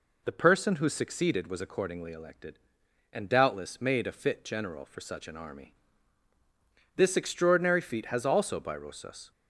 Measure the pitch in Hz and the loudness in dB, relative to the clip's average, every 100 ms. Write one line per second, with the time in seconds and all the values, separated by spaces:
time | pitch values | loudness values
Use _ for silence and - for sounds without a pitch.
0 | _ _ - - 165 190 - 160 151 - | _ _ -8 4 6 6 2 2 0 0
1 | 117 - 175 95 85 90 92 - 95 87 | -4 0 0 0 -2 -6 -4 -4 -4 -6
2 | 82 80 80 - 80 - _ _ _ _ | -8 -10 -14 -14 -16 -16 _ _ _ _
3 | _ 113 98 123 131 101 85 - 123 131 | _ -10 4 6 6 4 -10 -4 0 0
4 | 95 - 143 - - 110 101 76 67 - | -2 -2 -2 -2 -6 -6 -6 -8 -12 -14
5 | - 82 - 80 80 69 65 _ _ _ | -10 -10 -10 -12 -12 -14 -18 _ _ _
6 | _ _ _ _ _ _ _ _ _ - | _ _ _ _ _ _ _ _ _ 2
7 | 185 185 - - 175 180 180 175 - 113 | 4 4 -2 2 4 6 4 0 0 -6
8 | - 120 131 180 - 85 - 76 73 - | -2 -2 2 2 2 -4 -4 -8 -10 -12
9 | - - - _ | -16 -16 -20 _